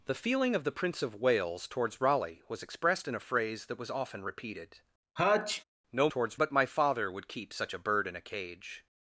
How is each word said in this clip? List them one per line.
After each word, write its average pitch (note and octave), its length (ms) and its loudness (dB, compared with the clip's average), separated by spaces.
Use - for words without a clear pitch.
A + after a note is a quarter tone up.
The C3+ 100 0
feeling B3+ 400 2
of D#3+ 80 0
the C#3 80 0
Prince - 320 -2
of A#2+ 100 -4
Wales G2+ 540 2
towards A#2 340 -2
Raleigh B2+ 480 2
was A2+ 140 -6
expressed E3+ 440 0
in C3 80 -2
a G#2 120 -6
phrase A2 400 0
that A2+ 120 -6
was A#2 120 -8
often A#2+ 340 -4
repeated, - 560 -8
'No C#3 160 4
towards B2+ 340 -2
but D3+ 160 0
my C3+ 140 4
father B2 440 0
would G2 160 -8
keep - 260 -10
such - 220 -6
a F2 80 -8
bird G#2 240 2
in F2 80 -6
a F2 60 -10
cage.' F2+ 640 -10